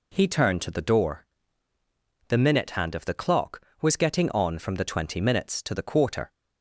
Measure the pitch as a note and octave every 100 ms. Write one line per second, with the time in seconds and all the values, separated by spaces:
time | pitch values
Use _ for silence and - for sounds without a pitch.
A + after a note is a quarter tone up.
0 | _ - F#3+ - A#2 F2+ - E2+ D#2 A2+
1 | E2 D2 _ _ _ _ _ _ _ _
2 | _ _ _ A#2 C3+ C#3+ - - E2 E2
3 | - E2+ - E3+ - - _ _ D#3 D3+
4 | D#3 - E3+ G#2 F2 E2 - F#2+ F#2 F2
5 | D#2+ F2 G#2+ A#2 - - - G2 - D3+
6 | C3+ - - _ _ _